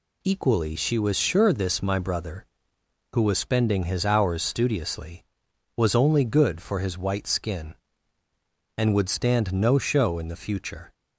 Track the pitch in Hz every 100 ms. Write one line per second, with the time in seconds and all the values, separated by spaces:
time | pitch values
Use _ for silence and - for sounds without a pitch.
0 | _ _ 185 190 135 101 78 82 - 117
1 | 104 98 - 190 220 117 92 - 98 95
2 | 92 87 85 92 - _ _ _ _ _
3 | _ 120 107 98 - 123 117 98 87 92
4 | 101 107 95 82 - - 120 98 78 -
5 | 82 85 _ _ _ _ _ - 113 120
6 | 143 151 120 143 123 82 - 95 95 87
7 | 95 101 - - - 90 78 - _ _
8 | _ _ _ _ _ _ _ - 110 101
9 | 95 - 123 123 95 90 110 135 - 143
10 | 107 85 82 82 - 101 - 82 82 _
11 | _